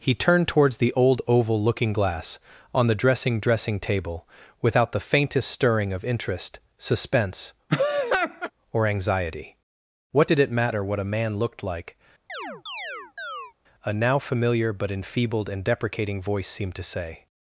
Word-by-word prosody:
He 130 - +2
turned 175 +5 +4
towards 140 -5 +4
the 120 0 +2
old 130 0 +4
oval 115 -3 +3
looking 115 0 0
glass 95 -5 0 0.3
on 125 -2 +3
the 115 - +3
dressing 125 0 +3
dressing 110 -1 +1
table 90 -2 -4 0.3
without 120 0 +2
the - - -3
faintest 145 -3 +2
stirring 110 -6 +1
of 95 - -7
interest, 110 -7 -3 0.2
suspense, - - +1 1.2
or 110 -1 +1
anxiety. 95 -4 -2 0.5
What 155 +5 +4
did 165 -4 +3
it 140 -3 +4
matter 120 -4 -1
what 100 +1 -3
a 100 +1 -4
man 110 -2 -2
looked 115 - -4
like, - - -8 1.9
a 105 - -2
now 120 +6 +2
familiar 120 -4 0
but 100 +1 -5
enfeebled 105 +2 -3
and 95 -1 -7
deprecating 110 -4 -2
voice 100 0 -3
seemed 95 -4 -1
to 95 - -8
say. 80 -1 -3
110 Hz, 145 wpm, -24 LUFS, 100-120 Hz, 1.9 s, turned